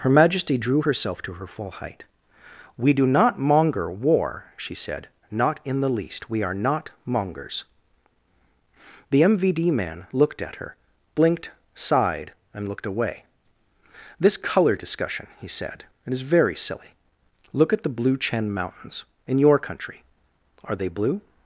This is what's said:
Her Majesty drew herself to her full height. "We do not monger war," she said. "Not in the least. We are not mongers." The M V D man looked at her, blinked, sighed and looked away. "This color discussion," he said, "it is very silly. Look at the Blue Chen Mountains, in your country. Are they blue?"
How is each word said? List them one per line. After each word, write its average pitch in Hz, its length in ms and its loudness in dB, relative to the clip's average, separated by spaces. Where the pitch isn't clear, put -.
Her 135 80 2
Majesty 156 480 4
drew 127 240 2
herself 139 440 -2
to 92 100 -10
her 90 160 -12
full 101 240 -10
height. - 320 -14
"We 131 160 4
do 135 120 4
not 170 360 4
monger 147 500 2
war," 98 540 0
she - 200 -12
said. - 320 -8
"Not 123 360 0
in 135 160 -2
the 135 100 2
least. 101 400 -6
We 110 140 0
are 92 100 -2
not 135 360 -2
mongers." 98 600 -6
The 139 140 6
M 208 120 6
V 185 140 2
D 170 220 0
man 92 400 -4
looked 139 280 2
at - 160 -8
her, - 200 -14
blinked, 165 340 2
sighed 87 560 0
and 104 140 -8
looked 98 180 -8
away. 104 380 -4
"This 190 160 4
color 151 400 2
discussion," - 500 -8
he 95 80 -12
said, - 380 -8
"it 123 60 -6
is 131 100 -4
very 135 320 2
silly. - 400 -8
Look 151 200 2
at 220 100 -2
the 135 140 -4
Blue 131 200 2
Chen 110 360 -4
Mountains, - 520 -8
in 131 140 0
your 147 180 8
country. - 460 -10
Are - 120 -4
they 92 140 -4
blue?" 110 340 -2